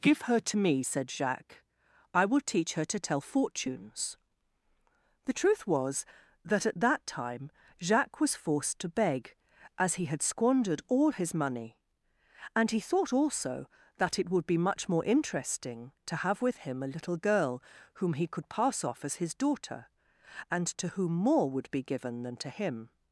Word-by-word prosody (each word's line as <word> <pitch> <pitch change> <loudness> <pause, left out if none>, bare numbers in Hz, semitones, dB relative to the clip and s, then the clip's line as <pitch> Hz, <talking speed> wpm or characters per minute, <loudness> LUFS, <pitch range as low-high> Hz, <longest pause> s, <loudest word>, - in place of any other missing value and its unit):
"Give 300 +1 +6
her 240 -1 +4
to 215 - -1
me," 165 -10 +4
said 130 0 -2
Jacques, - - -4 0.5
"I 180 +1 +7
will 275 +9 +4
teach 175 -10 0
her 155 - 0
to 210 +6 -2
tell 145 -6 -1
fortunes." 130 - -2 1.1
The 260 - 0
truth 410 - +3
was, 140 -6 0 0.4
that 210 +1 +2
at 175 - -3
that 240 - +4
time 120 +4 -7 0.3
Jacques 220 - +3
was 300 -2 +4
forced 150 -4 -1
to 185 - -5
beg, 170 - 0 0.4
as 185 -2 +3
he 180 -1 -2
had 160 -2 -4
squandered 235 - +3
all 280 +5 +5
his 180 - -3
money, 125 -8 -3 0.8
and 225 -1 +5
he 225 -1 +1
thought 355 - +1
also 280 +3 0 0.3
that 200 - +1
it 175 -2 -1
would 180 -4 +2
be 170 -2 +2
much 195 +4 0
more 165 -3 +2
interesting 130 - -1
to 165 - -4
have 200 +5 0
with 250 0 +1
him 130 -1 -7
a 135 0 -6
little 175 +2 -4
girl 165 -9 +2 0.3
whom 180 -3 -1
he 175 +1 -1
could 165 -1 -9
pass 240 +3 +1
off 120 - -5
as 145 - -2
his 170 -3 -3
daughter, 280 +1 -2 0.6
and 175 -1 0
to 180 - -2
whom 180 -2 -1
more 220 - +4
would 135 -1 -5
be 140 -2 -1
given 125 -2 -5
than 125 0 -7
to - - -7
him. 120 - -5
175 Hz, 175 wpm, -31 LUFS, 140-225 Hz, 1.1 s, I